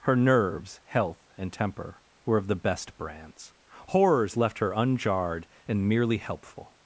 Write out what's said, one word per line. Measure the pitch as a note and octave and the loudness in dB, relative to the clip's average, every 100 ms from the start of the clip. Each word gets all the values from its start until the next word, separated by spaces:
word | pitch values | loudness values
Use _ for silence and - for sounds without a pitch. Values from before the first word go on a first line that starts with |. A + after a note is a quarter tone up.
Her | - | 2
nerves, | B2+ B2+ B2+ F#2+ D#2+ F#2+ - | 4 6 4 2 -4 -12 -20
health, | - B2+ F2+ D#2+ _ - | -4 -2 -2 -6 _ -10
and | F#2 | -8
temper | - G#2+ G2 F#2 - _ _ | -4 -4 -4 -12 -14 _ _
were | - A2 | 0 0
of | G2 | 2
the | |
best | F#2 G#2 F2+ - - | -2 0 -2 -8 -12
brands; | D#2 D#2 D#2 - - _ _ - - | -12 -12 -18 -20 -20 _ _ -20 -2
horrors | F#3+ F#3+ C#3 G#2 | 2 4 4 2
left | A#2 A2+ - | 0 0 0
her | G#2 | -2
unjarred | G#2 B2 B2+ A2 F#2+ F2+ E2 - _ - | 0 0 0 0 0 0 -4 -8 _ -4
and | G#2 G2+ | -2 2
merely | A2+ A#2+ A2 | 2 2 -2
helpful. | - F2+ - - - _ | -4 -10 -12 -18 -20 _